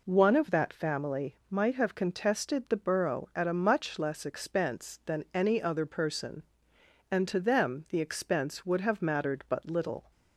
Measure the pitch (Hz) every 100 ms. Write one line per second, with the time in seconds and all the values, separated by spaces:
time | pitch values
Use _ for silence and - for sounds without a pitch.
0 | - 185 196 277 302 165 143 - 160 143
1 | 147 139 139 - _ 196 220 254 220 -
2 | 180 - 208 214 - 277 - 208 - 185
3 | 170 127 - 175 175 175 185 277 - -
4 | 156 156 151 - - 190 160 117 - -
5 | - 156 - 180 202 226 170 156 151 -
6 | 156 - 123 - - _ _ _ - _
7 | _ 185 185 190 190 262 139 131 - 170
8 | 156 - - 165 139 - 180 180 208 208
9 | 160 147 143 135 - - - 165 165 -
10 | _ _ _